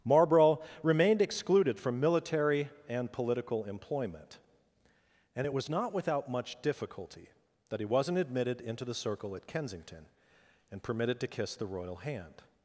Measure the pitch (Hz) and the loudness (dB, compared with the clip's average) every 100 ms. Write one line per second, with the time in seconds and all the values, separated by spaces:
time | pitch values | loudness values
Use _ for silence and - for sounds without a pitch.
0 | 117 147 165 165 156 151 - - 160 160 | 6 6 8 8 8 6 -4 -2 2 4
1 | 185 220 202 - - 190 160 107 131 123 | 6 6 2 0 4 4 4 0 -2 2
2 | 151 170 - 160 147 143 143 - - 120 | 2 2 0 0 2 0 -2 -10 -6 -4
3 | 123 - 120 120 120 113 101 98 - 143 | -4 -4 -2 -2 -2 -4 -4 -10 -6 -6
4 | 113 80 - - _ _ _ _ _ _ | -4 -8 -18 -20 _ _ _ _ _ _
5 | _ _ _ 123 139 139 127 165 233 196 | _ _ _ -6 -4 -4 -2 -4 -2 -4
6 | 170 143 135 123 120 - 151 139 107 - | -2 -2 -2 -6 -6 -4 -4 -2 -8 -10
7 | 87 - 87 _ _ _ _ 107 104 127 | -14 -16 -20 _ _ _ _ -6 0 2
8 | 147 180 156 127 123 120 117 117 120 117 | 2 -2 -2 -2 -2 -4 -6 -8 -8 -6
9 | 117 101 104 92 - 165 135 92 80 82 | -6 -6 -8 -10 -8 -8 -6 -10 -14 -20
10 | 78 _ _ _ _ _ _ 98 - 113 | -20 _ _ _ _ _ _ -12 -6 -2
11 | 117 123 123 - 101 - 104 95 90 87 | -2 -2 -4 -4 -6 -6 -6 -6 -8 -8
12 | 135 123 85 - _ _ | -8 -10 -12 -20 _ _